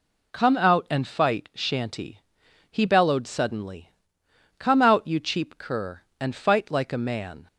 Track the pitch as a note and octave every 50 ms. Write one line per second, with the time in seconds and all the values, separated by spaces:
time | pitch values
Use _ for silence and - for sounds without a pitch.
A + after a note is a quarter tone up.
0 | _ _ _ _ _ _ - - A3+ B3+ C4+ A#3+ F3+ F#3 F3 E3+ - _ D3 C#3
1 | C3 - - - D#3+ C3+ A#2 G#2 _ - _ - - - C#3 C3 A#2+ A2 - -
2 | - - A2 _ _ _ _ _ _ _ _ _ _ _ _ - A3 F#3 G3 F#3
3 | F3+ D#3+ C#3+ C3+ A#2+ - - - B2+ A2+ A#2 G#2+ G2+ F#2+ F#2+ E2+ E2 _ _ _
4 | _ _ _ _ _ _ _ _ _ _ _ _ - B3+ C4+ C4+ B3+ A3+ A3 -
5 | - E3 D#3+ D#3 - - - F3+ D#3 - - _ - - C3 A2+ G2+ F2+ F2 F2
6 | _ _ _ _ C3+ C3 B2 - - G3+ G3+ A3 G3+ - D#3 C#3 C3 - - B2
7 | A#2+ B2 A#2+ A2 G2 F#2 D#2+ D2+ E2+ _ _